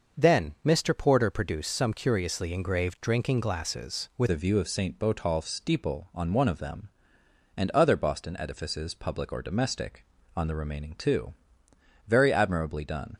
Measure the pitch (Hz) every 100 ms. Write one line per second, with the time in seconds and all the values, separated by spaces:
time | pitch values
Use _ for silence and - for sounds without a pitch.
0 | _ - 156 147 78 - 147 165 - 151
1 | 143 131 110 - 92 78 - - 120 -
2 | 135 107 87 - 87 90 95 90 90 -
3 | - 120 117 127 110 87 78 - 60 -
4 | - - 117 80 90 104 87 - 92 -
5 | 107 107 87 80 - - - 165 80 69
6 | - 85 85 107 131 80 71 - - _
7 | _ _ _ _ _ - 95 - 160 101
8 | 78 73 - 87 76 - 78 - 80 -
9 | - 71 71 64 65 98 131 - 55 -
10 | _ _ _ - 80 78 76 73 76 -
11 | 143 117 55 - _ _ _ _ _ _
12 | - 117 139 90 104 85 80 76 76 76
13 | -